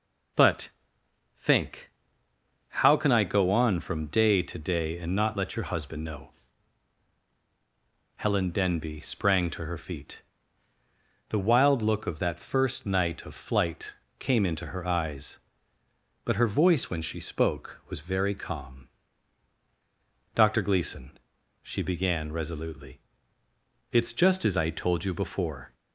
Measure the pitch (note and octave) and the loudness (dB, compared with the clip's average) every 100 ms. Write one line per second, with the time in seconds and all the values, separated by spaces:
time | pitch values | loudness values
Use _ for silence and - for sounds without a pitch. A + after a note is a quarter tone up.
0 | _ _ _ - B2 - - _ _ _ | _ _ _ 4 4 4 -12 _ _ _
1 | _ _ _ _ - B2 D2 - - _ | _ _ _ _ 2 2 0 -10 -20 _
2 | _ _ _ _ _ _ _ - C3+ D3+ | _ _ _ _ _ _ _ 2 4 4
3 | D3 A#2+ F#2+ G2+ F#2 G#2+ B2 F2+ - D#2+ | 4 4 4 2 4 4 2 0 -2 -4
4 | D2+ A2 A2 G2 E2+ F2 D2+ E2+ D#2+ E2+ | 0 2 4 2 0 -6 -2 -2 -2 -4
5 | E2+ F#2+ G#2+ - F#2+ - F#2+ E2+ D#2 D2+ | -2 0 0 -2 -4 -4 -2 -4 -4 -6
6 | D#2+ C#2+ C2+ _ _ _ _ _ _ _ | -6 -8 -12 _ _ _ _ _ _ _
7 | _ _ _ _ _ _ _ _ _ _ | _ _ _ _ _ _ _ _ _ _
8 | _ _ G#2+ G2+ F#2 F2+ F#2 F2 D#2+ D#2 | _ _ 0 2 0 0 0 0 -4 -8
9 | - - G2+ F#2+ F2 D#2+ D#2+ E2+ - D#2 | -10 -2 0 2 0 -4 -6 -6 -6 -8
10 | - - _ _ _ _ _ _ _ _ | -10 -18 _ _ _ _ _ _ _ _
11 | _ _ _ G#2+ G2 A#2+ C#3+ C3+ G#2+ G#2+ | _ _ _ -2 4 6 6 4 2 0
12 | - D#2 F2+ E2 - C3+ C3 - G2 F#2+ | -2 -2 -2 -4 -4 0 0 -2 -2 0
13 | F2 E2 E2 - - A2+ F2 D#2+ - - | 0 -2 -10 -12 -2 0 0 -4 -12 -14
14 | _ _ - A#2+ F#2+ D#2+ D#2 F2+ F2 F2 | _ _ 0 2 2 -2 -6 -6 -2 0
15 | D#2+ C#2+ - - _ _ _ _ _ _ | -2 -6 -10 -14 _ _ _ _ _ _
16 | _ _ - G#2 A#2 G#2+ F3+ D3+ - E2+ | _ _ -2 0 2 4 4 4 0 -4
17 | D#2 F2+ - - A2+ D2+ - - - D#2+ | -4 -8 -8 0 0 0 -10 -20 -10 -10
18 | E2 F#2+ G2 G2+ - D2+ C#2 C2 A#1+ _ | -4 -2 -2 -4 -6 -6 -6 -16 -18 _
19 | _ _ _ _ _ _ _ _ _ _ | _ _ _ _ _ _ _ _ _ _
20 | _ _ _ - G#2+ A#2 F#2+ F#2+ E2 C#2+ | _ _ _ 4 4 4 2 2 0 -6
21 | C2 - _ _ _ _ - - F2+ E2+ | -14 -18 _ _ _ _ -6 -4 -2 0
22 | F#2 E2 D#2 D#2+ D#2 D2+ E2 D2 C#2+ D2 | 0 -2 -2 -4 -4 -4 -6 -8 -14 -16
23 | _ _ _ _ _ _ _ _ _ A#2 | _ _ _ _ _ _ _ _ _ 0
24 | A2+ - F#3 F#3 G#2+ F2 D#2+ - F2+ F2 | 0 2 2 4 0 2 0 0 0 0
25 | F#2+ F2 G2 - E2+ C#2 - _ _ | 0 -4 -4 -2 -4 -6 -14 _ _